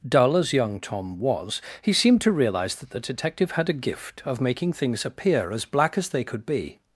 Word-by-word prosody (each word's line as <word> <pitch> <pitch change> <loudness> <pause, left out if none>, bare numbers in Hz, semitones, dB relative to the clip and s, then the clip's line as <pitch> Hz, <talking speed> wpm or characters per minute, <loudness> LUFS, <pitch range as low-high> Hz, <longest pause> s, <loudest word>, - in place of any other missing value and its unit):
Dull 125 +4 +6
as 180 -2 +3
young 115 -8 +1
Tom 95 -4 -8
was, - - -1 0.2
he 210 - +2
seemed 240 +2 +7
to 220 - +5
realize 110 - +1
that 140 - -15
the - - -7
detective 160 +9 -2
had 165 +2 -1
a - - +4
gift 130 -4 -7
of 130 -3 -4
making 130 +8 0
things 125 -8 -2
appear 190 - 0
as 110 +1 -4
black 155 +4 +2
as 190 -1 0
they 135 -8 -1
could 115 -2 -9
be. - - -4
135 Hz, 215 wpm, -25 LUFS, 115-175 Hz, 0.2 s, seemed